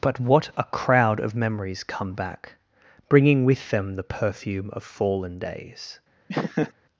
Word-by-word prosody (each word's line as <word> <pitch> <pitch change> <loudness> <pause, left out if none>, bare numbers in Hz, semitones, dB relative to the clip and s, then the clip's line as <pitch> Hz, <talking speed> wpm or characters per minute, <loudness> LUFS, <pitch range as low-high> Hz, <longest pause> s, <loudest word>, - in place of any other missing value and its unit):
But 135 -1 0
what 135 +5 +4
a - - +1
crowd 120 -4 +3
of 105 +1 -4
memories 105 -5 -3
come 95 -2 -7
back, 95 -3 -9 0.5
bringing 140 -2 +7
with 130 -1 +2
them 100 -3 -2
the 95 0 -7
perfume 100 0 -5
of - - -10
fallen 95 -3 -3
days! - - -11
105 Hz, 135 wpm, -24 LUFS, 95-125 Hz, 0.5 s, bringing